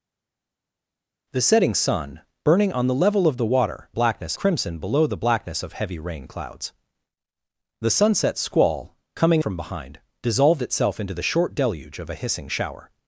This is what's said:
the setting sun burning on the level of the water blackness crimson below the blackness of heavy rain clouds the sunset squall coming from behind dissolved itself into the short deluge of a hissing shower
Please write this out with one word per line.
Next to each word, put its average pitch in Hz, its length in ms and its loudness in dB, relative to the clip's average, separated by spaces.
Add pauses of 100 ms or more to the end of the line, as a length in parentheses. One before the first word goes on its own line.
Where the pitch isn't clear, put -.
(1300)
the 127 100 0
setting 190 320 4
sun 80 480 -2 (200)
burning 190 300 4
on 123 140 0
the 127 80 2
level 185 320 4
of 131 100 2
the 120 80 0
water 110 460 0
blackness 113 460 -2
crimson 113 440 0
below 117 280 2
the 113 100 -2
blackness 110 460 -2
of 85 120 -10
heavy 92 240 -6
rain 78 280 -8
clouds - 460 -10 (1080)
the 110 80 2
sunset 202 480 2
squall 80 580 0 (180)
coming 165 300 2
from 95 140 -4
behind 76 420 -10 (220)
dissolved 135 400 2
itself 117 400 -2
into 92 140 -4
the 78 80 -4
short - 320 -2
deluge 82 440 -4
of 80 120 -8
a 78 40 -4
hissing 80 320 -6
shower - 440 -8 (160)